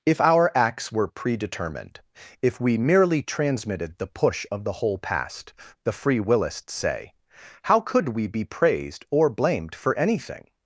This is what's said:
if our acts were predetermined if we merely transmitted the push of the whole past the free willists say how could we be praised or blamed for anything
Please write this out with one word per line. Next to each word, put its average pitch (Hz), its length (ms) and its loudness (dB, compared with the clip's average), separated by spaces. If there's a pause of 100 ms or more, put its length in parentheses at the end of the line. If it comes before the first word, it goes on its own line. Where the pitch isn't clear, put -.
if 160 160 2
our 165 360 6
acts 117 360 0
were 107 180 0
predetermined 92 880 -6 (420)
if 127 180 0
we 123 160 2
merely 165 460 4
transmitted 107 800 -4
the 92 100 -6
push - 400 0
of 104 140 -6
the 104 80 -4
whole 98 260 -2
past - 560 -6 (300)
the 117 80 0
free 131 280 0
willists 101 520 0
say 58 420 -6 (480)
how 226 200 4
could 226 280 0
we 110 160 -2
be 107 180 -4
praised 85 680 -2
or 151 180 4
blamed 117 460 -2
for - 200 -2
anything 165 540 -4 (160)